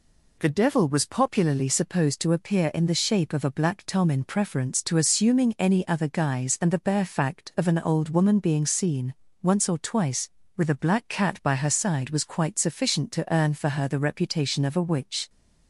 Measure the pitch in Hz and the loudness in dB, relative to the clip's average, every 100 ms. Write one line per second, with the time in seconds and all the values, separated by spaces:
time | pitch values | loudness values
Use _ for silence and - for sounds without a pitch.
0 | _ _ _ _ 160 147 254 277 156 143 | _ _ _ _ -2 2 2 2 2 0
1 | - - 262 - 160 139 135 - 170 180 | -2 -2 0 2 0 0 -2 -2 -2 0
2 | 151 - 160 170 - 196 156 - 170 170 | 0 0 0 0 0 0 0 0 0 0
3 | - 214 156 151 143 135 160 - - 190 | 0 0 0 -2 -2 0 -2 -2 -4 0
4 | 175 135 131 202 208 139 127 - - 165 | 2 0 -2 -4 -2 -4 -4 -4 0 0
5 | 156 - 220 254 247 - 185 190 - 165 | 2 2 2 4 2 2 2 2 2 -2
6 | 156 - 156 127 131 - 175 180 - 202 | 0 0 0 0 -2 0 0 0 0 0
7 | 190 - 135 - - - 175 165 165 160 | 0 0 -2 -4 -6 -2 0 2 2 0
8 | 156 165 196 208 180 151 151 - 190 139 | 2 2 4 4 2 0 0 0 0 0
9 | 127 - - _ 175 196 - 165 - 226 | -4 -8 -20 _ 0 2 0 -2 -2 -2
10 | 151 127 - - - - 160 147 156 220 | 0 -2 -8 -14 -14 -4 -2 0 2 0
11 | _ - 190 - 147 131 147 - 214 147 | _ -2 -2 0 -2 0 0 0 0 -2
12 | 131 151 - - 156 - - - 262 - | -2 -4 -4 -2 -2 0 -4 -2 -2 -2
13 | 139 - - 165 151 151 151 143 139 143 | -2 -4 0 2 2 0 -2 -2 -2 0
14 | 147 - 180 170 139 - 139 170 170 151 | -2 -2 -4 -2 -2 0 0 0 0 -2
15 | - - - _ _ _ | -2 -10 -10 _ _ _